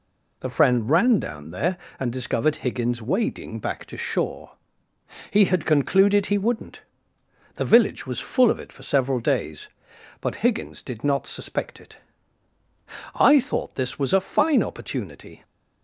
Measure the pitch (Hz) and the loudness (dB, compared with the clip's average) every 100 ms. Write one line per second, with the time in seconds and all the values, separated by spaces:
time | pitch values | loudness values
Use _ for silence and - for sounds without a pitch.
0 | _ _ _ _ 127 - 139 123 110 165 | _ _ _ _ -6 4 4 4 2 2
1 | 240 196 82 76 76 90 151 180 - - | 4 2 0 -8 -10 -2 -2 -2 -14 -6
2 | 127 123 - 117 143 147 131 110 120 120 | -4 -4 -2 0 0 0 -4 0 -2 -2
3 | 110 196 180 95 78 110 104 87 - - | -2 0 -2 -4 -10 -6 -6 -6 -10 -10
4 | - 185 117 71 76 _ _ _ _ _ | -4 -2 -2 -6 -14 _ _ _ _ _
5 | _ - - 208 202 170 - 147 143 190 | _ -20 -2 2 4 2 2 2 4 4
6 | 202 202 - 202 202 233 87 - _ _ | 4 4 2 0 0 -2 -8 -14 _ _
7 | _ _ _ _ _ - 131 226 139 - | _ _ _ _ _ -6 4 6 4 -4
8 | - 123 - - 240 87 73 - - 139 | -6 -6 -4 2 4 2 -6 -12 0 0
9 | 131 127 147 127 76 78 - _ _ - | 2 -2 0 0 -2 -12 -18 _ _ -20
10 | - - 131 - 240 196 76 78 - 113 | -20 -6 -6 0 0 0 -8 -10 -8 -2
11 | 143 139 - - - - - - - - | 0 0 -4 -12 -4 -4 -4 -16 -20 -20
12 | _ _ _ _ _ _ _ _ _ - | _ _ _ _ _ _ _ _ _ -16
13 | - - 196 294 - 101 - - 127 - | -16 2 4 4 2 -4 -2 -4 -6 -2
14 | 131 - - - 320 285 104 - 104 135 | 0 0 2 0 4 2 0 -6 -6 -6
15 | 95 73 95 82 _ _ _ _ | -6 -12 -14 -18 _ _ _ _